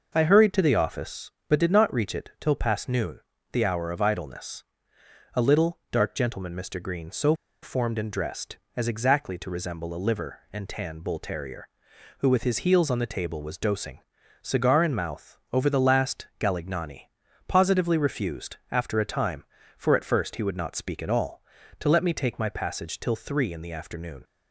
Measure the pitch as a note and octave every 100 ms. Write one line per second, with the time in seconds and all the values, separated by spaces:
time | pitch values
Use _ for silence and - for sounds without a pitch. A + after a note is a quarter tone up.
0 | _ E3 D#3+ G#3 G#3+ - D#3+ G2+ D#2+ D2+
1 | D2+ - - _ _ D3+ E3 G3+ A3 B2+
2 | G#2 - - _ - C#3+ A#2+ G#2 - B2
3 | F#2 B1+ _ _ _ B2 G#2 F2 E2+ F2
4 | G#2 G2 D2 A1+ - - _ _ _ _
5 | - - _ - A#2+ D3 E3 - _ A#2+
6 | G#2+ - B2 G2 F#2 F2+ - F2+ F#2 F2
7 | D#2+ - C#3+ D#3+ _ _ - C3 A#2+ A2
8 | G#2+ G2+ D#2+ - - - _ - A#2 A2
9 | B2 C#3+ - F2+ - F2 F2 E2+ E2+ E2+
10 | G2+ G#2+ D2+ - _ G#2+ G2 - F2 D#2+
11 | F2+ D#2+ - D#2+ C#2 A#1+ - _ _ -
12 | - _ C3+ B2+ B2+ A#2 F3+ F3+ D3+ A#2+
13 | A#2+ - E2+ D#2+ D2+ D#2+ G#2+ G2+ - B1+
14 | _ _ _ _ - B2+ B2 D3 E3+ A#2
15 | E2+ D2 - _ _ B2+ C#3+ C#3 C3 C3
16 | C3 - - _ G#2+ F2+ F2 F#2 D#2+ C#2
17 | _ _ _ _ - F#3 F#3 F#3 E3+ E3
18 | C#3+ - F#2+ C2+ - - _ B2 - A2
19 | G#2+ - G#2+ D2 - _ - _ - C#3
20 | - A2+ E2+ - G2+ F2+ E2 - - E2
21 | D#2+ A#2+ D#2 - _ - - - D3 D#3+
22 | F3 - B2+ - G#2+ - F2 - E2+ -
23 | - A2+ - C#3+ A2+ E2 E2+ E2 - E2
24 | E2+ C2+ - _ _